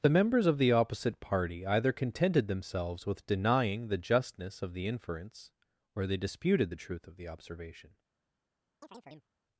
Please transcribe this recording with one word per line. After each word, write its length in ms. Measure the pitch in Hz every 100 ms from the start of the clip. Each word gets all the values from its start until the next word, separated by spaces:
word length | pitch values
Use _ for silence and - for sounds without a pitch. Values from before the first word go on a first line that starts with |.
The 80 | 147
members 380 | 165 214 247 180
of 120 | 143
the 140 | 127
opposite 480 | 117 117 110 120 -
party 460 | - 95 87 87 95
either 260 | 107 127
contented 560 | - 127 - 185 160 101
themselves 580 | 95 - 92 87 87 -
with 200 | 95 -
denying 640 | 98 104 131 113 104 117
the 80 | 95
justness 640 | - 120 - - 92 -
of 100 | 95
the 160 | 87 95
inference, 640 | 120 - 80 85 - - _ _ _ _
or 120 | - 95
they 100 | 95
disputed 560 | 95 - 170 196 90
the 60 | 85
truth 320 | - 87 -
of 80 | 92
the 120 | 85
observation. 720 | 82 - 85 82 - 78 _ _ _ _ _ _ _ _ _ 302 220 139 151 _ _ _